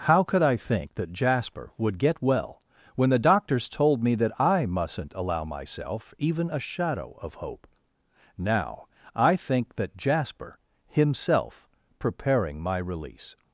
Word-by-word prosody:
How 160 +4 +7
could 185 0 +2
I 140 -6 +5
think - - -3
that 85 - -6
Jasper 125 +1 -1
would 110 -5 -1
get 160 0 +2
well 130 0 0 0.3
when 130 0 +4
the 125 -3 +3
doctors 140 - +4
told 145 -5 +3
me 120 0 +3
that 115 0 +1
I 190 -5 +4
mustn't 85 -4 -4
allow 85 -4 -3
myself 80 +8 -9
even 165 +3 -1
a 155 -2 -3
shadow 160 +3 -4
of - - -10
hope! - - -11 0.7
Now, 105 -1 -2 0.3
I 170 - +5
think 130 -8 -2
that - - -5
Jasper, - - -2 0.3
himself, 150 -2 +1 0.3
preparing 95 - -1
my 95 +2 -1
release. 90 -4 -9
125 Hz, 145 wpm, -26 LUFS, 90-150 Hz, 0.7 s, How